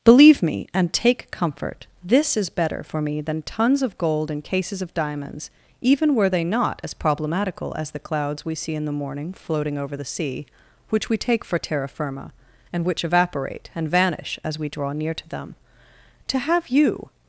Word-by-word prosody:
Believe 275 +6 +11
me, 165 -4 -1
and 180 -2 +2
take 245 +5 +2
comfort, 150 -5 -4 0.2
this 265 - +4
is 205 -5 0
better 165 -2 -2
for 155 -1 -4
me 150 0 -2
than 155 +1 -4
tons 240 - +2
of 245 -7 -3
gold 155 -2 0
and 150 0 -5
cases 190 +3 -3
of 180 - -7
diamonds, 150 -2 -5 0.3
even 280 +3 +4
were 200 -4 +4
they 175 -3 +1
not 225 +8 0
as - - -7
problematical 160 +5 -2
as 155 -1 -4
the 150 - -8
clouds 150 0 -4
we 160 0 -3
see 160 0 -4
in 150 0 -3
the 145 - -3
morning 145 +4 -6
floating 150 -4 -3
over 140 0 -5
the 145 - -8
sea, 140 -3 -5 0.4
which 215 0 -1
we 225 - +2
take 235 -1 0
for 175 - -1
terra 140 -4 -3
firma, 140 -3 -7 0.4
and 175 -1 -2
which 180 -2 0
evaporate 175 -5 0
and 160 -2 -3
vanish 180 -1 +1
as 155 0 -4
we 150 -1 -4
draw 140 -1 -4
near 155 +2 -3
to - - -10
them. - - -9 0.7
To 265 - +1
have 335 +3 +1
you 285 +4 +3
160 Hz, 195 wpm, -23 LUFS, 150-200 Hz, 0.7 s, Believe